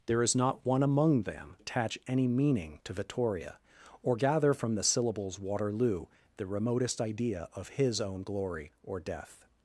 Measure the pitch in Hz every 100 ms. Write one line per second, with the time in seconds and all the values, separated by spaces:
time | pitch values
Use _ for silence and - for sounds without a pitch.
0 | - 117 120 127 127 - 123 131 143 143
1 | 156 135 95 78 76 - - 131 110 -
2 | - 131 127 123 143 123 78 78 - 98
3 | - - 117 92 80 - _ - - -
4 | - 117 135 156 147 135 117 107 - -
5 | 120 104 98 95 98 101 104 107 123 90
6 | 69 _ _ - 95 101 117 120 123 -
7 | 110 110 120 90 78 - 90 - 131 107
8 | 101 95 95 101 95 82 76 _ - 95
9 | 90 80 - - _ _